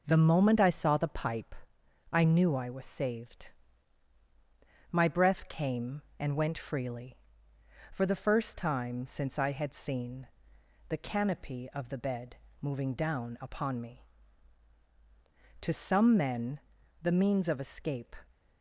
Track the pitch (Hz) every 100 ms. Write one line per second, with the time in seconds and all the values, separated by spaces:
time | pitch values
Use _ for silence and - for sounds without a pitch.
0 | - 165 160 170 208 220 185 - 160 151
1 | 165 - 123 117 - - - _ _ _
2 | - 165 160 165 180 135 123 131 - -
3 | 135 117 117 - - - - _ _ _
4 | _ _ _ _ _ _ _ _ - 170
5 | 170 175 185 196 - - 143 123 120 143
6 | - - 147 143 156 165 - 143 123 120
7 | 123 - _ _ _ _ _ - - -
8 | 185 196 - 214 - - 170 135 123 123
9 | 127 - 139 - 139 135 143 - - 131
10 | 123 127 127 _ - - _ _ - 160
11 | - 208 208 175 - 123 127 143 127 135
12 | 135 123 123 - - - 143 135 135 120
13 | 165 139 117 117 131 - 143 123 117 120
14 | - _ - _ - _ _ _ _ _
15 | _ _ _ _ - - - 160 - 190
16 | 233 220 135 120 117 147 _ _ _ _
17 | 170 180 196 196 170 135 135 - - 127
18 | 117 - - _ _ _